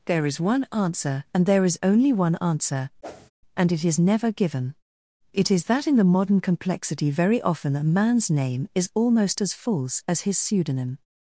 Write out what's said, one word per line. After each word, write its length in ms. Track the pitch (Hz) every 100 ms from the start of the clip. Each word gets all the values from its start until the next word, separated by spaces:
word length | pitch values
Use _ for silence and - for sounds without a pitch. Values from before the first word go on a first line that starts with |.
There 200 | - 170
is 140 | 147 143
one 280 | 175 262 262
answer, 540 | 220 185 170 143 139 -
and 140 | 180
there 180 | 180 196
is 140 | 185 160
only 280 | 185 214 277
one 240 | 220 170 165
answer, 520 | 175 151 - 135 131 - - - - _ _
and 160 | - 175
it 140 | 165
is 140 | 170 160
never 340 | 175 214 233
given. 420 | 208 180 131 127 - _ _ _ _ _
It 180 | - 185
is 160 | 190
that 220 | - 254 311
in 80 |
the 80 | 262
modern 380 | 185 180 196 196
complexity 720 | 190 175 185 170 - 151 147
very 300 | 143 180 240
often 360 | 185 156 147 143
a 60 |
man's 460 | 156 180 226 240 -
name 380 | 147 131 123 165
is 140 | 185 180
almost 480 | 214 240 226 196 -
as 120 | 196
false 500 | - - 175 131 -
as 160 | - 170
his 160 | 202 190
pseudonym. 600 | - 202 147 131 127 135 _ _